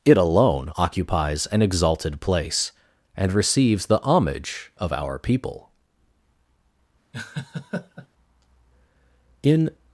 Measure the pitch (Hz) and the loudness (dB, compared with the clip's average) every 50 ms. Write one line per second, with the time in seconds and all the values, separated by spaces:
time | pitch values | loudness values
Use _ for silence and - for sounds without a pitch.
0 | _ 143 147 98 90 82 82 98 127 117 73 67 65 80 78 - 87 82 - 98 | _ 6 6 6 6 4 4 4 4 4 2 0 -4 -6 -2 -2 -2 -2 -2 -6
1 | 87 - 92 82 76 73 76 78 - - 104 107 110 98 92 85 87 80 80 - | -4 -2 -2 -2 0 -2 -4 -4 -4 -2 0 0 2 2 2 2 2 2 0 0
2 | - - 76 73 - - 90 85 76 80 - - - - _ _ _ _ _ _ | -4 -8 -8 -6 -2 -2 -2 -2 -2 -4 -6 -6 -6 -6 _ _ _ _ _ _
3 | _ _ _ - 95 92 95 104 101 - - 139 135 117 107 95 - - 110 107 | _ _ _ -4 -2 0 0 0 0 2 2 2 4 2 2 0 2 0 0 0
4 | - 135 160 185 107 71 69 - - - - - - - _ _ - 85 67 69 | 2 2 2 2 2 0 -4 -6 -10 -12 -12 -14 -16 -20 _ _ -6 -4 -4 -4
5 | 73 69 67 - - - 123 127 - - - - - _ _ _ _ _ _ _ | -4 -6 -8 -6 -2 -2 -2 -2 -2 -8 -12 -12 -18 _ _ _ _ _ _ _
6 | _ _ _ _ _ _ _ _ _ _ _ _ _ _ _ _ _ _ _ _ | _ _ _ _ _ _ _ _ _ _ _ _ _ _ _ _ _ _ _ _
7 | _ _ - 127 - - - 151 139 - - 147 - _ - - - _ _ - | _ _ -16 -16 -16 -12 -12 -12 -12 -10 -14 -14 -12 _ -10 -10 -10 _ _ -20
8 | - _ _ _ _ _ _ _ _ _ _ _ _ _ _ _ _ _ _ _ | -20 _ _ _ _ _ _ _ _ _ _ _ _ _ _ _ _ _ _ _
9 | _ _ _ _ _ _ _ _ - 139 156 160 160 156 - _ _ _ | _ _ _ _ _ _ _ _ 2 4 4 4 2 0 -4 _ _ _